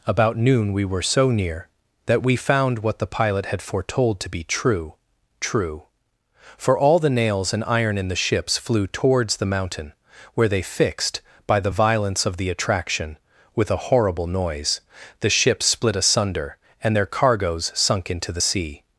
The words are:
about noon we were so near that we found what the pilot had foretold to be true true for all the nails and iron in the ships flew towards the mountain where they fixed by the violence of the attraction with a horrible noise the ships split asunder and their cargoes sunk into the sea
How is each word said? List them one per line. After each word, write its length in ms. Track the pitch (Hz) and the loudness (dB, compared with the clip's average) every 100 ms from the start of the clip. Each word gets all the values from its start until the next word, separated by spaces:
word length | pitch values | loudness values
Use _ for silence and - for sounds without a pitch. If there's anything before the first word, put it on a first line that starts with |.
| - | 0
about 280 | 104 113 | 2 2
noon 380 | 113 120 127 104 | 4 2 4 2
we 100 | 98 | 0
were 200 | 98 92 | 0 -2
so 260 | - - 131 | 0 2 2
near 400 | 113 90 82 - _ _ _ - | 2 -2 -6 -12 _ _ _ -2
that 160 | 117 | 0
we 120 | 127 | 2
found 440 | 123 - 139 135 117 | 0 2 2 2 0
what 180 | 107 - | -2 -2
the 80 | |
pilot 420 | 107 - 110 98 95 | -6 0 0 0 -2
had 140 | 95 | -8
foretold 580 | - 98 - - 120 101 | -4 -6 -4 0 0 0
to 100 | 87 | -6
be 140 | 85 | -8
true 520 | 82 - 135 95 78 - _ _ _ _ | -6 -2 0 0 -4 -14 _ _ _ _
true 440 | - 120 85 78 _ _ _ _ _ _ - - | -4 -2 -2 -8 _ _ _ _ _ _ -20 -4
for 200 | - 131 | 0 4
all 200 | 139 170 | 4 4
the 120 | 156 | 4
nails 440 | 123 113 98 92 | 2 2 0 -2
and 100 | 107 | -4
iron 340 | - 117 113 101 | 0 0 2 0
in 80 | 92 | -2
the 80 | |
ships 420 | 90 - 98 - - | -2 0 -2 -2 -6
flew 300 | - 110 98 | 0 0 0
towards 500 | - 135 127 110 - | 0 2 2 0 -2
the 80 | |
mountain 480 | 98 98 92 - 76 _ _ - - | -2 -2 -4 -8 -12 _ _ -20 -10
where 160 | - 113 | 0 2
they 120 | 98 | 2
fixed 580 | - - 123 - - - _ _ | -4 0 0 0 -6 -6 _ _
by 140 | - 104 | 0 0
the 100 | 98 | 2
violence 580 | 92 110 113 101 95 107 | 2 2 2 0 -2 -4
of 120 | 90 | -2
the 120 | 92 | -4
attraction 680 | 87 - 98 - - 78 78 _ _ _ - | -2 0 0 0 -6 -6 -10 _ _ _ -2
with 140 | 107 | 0
a 200 | 95 - | -2 2
horrible 360 | 131 101 87 85 | 2 4 0 -2
noise 540 | 95 87 73 73 - _ - - _ | -2 -2 -4 -4 -6 _ -20 -20 _
the 100 | 110 | 0
ships 360 | - - 107 - | 2 2 2 0
split 320 | - 117 98 | 0 0 2
asunder 580 | - - 101 85 71 - _ _ | 2 2 0 -2 -8 -12 _ _
and 140 | 113 | 0
their 140 | 104 98 | 2 0
cargoes 640 | - 135 113 92 82 - | 2 2 2 0 -2 -6
sunk 340 | - - 104 - | -2 0 0 -2
into 240 | 87 - | -6 -4
the 120 | 87 | -4
sea 420 | - 101 78 71 _ | -2 -2 -4 -10 _